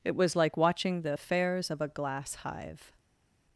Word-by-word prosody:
It - - -1
was 180 -4 +3
like 160 -2 +3
watching 175 +2 +2
the 150 -2 -1
affairs 180 +3 0
of 155 -1 -5
a 150 - 0
glass 140 -1 -5
hive." 80 +2 -11
160 Hz, 170 wpm, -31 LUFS, 145-180 Hz, -, was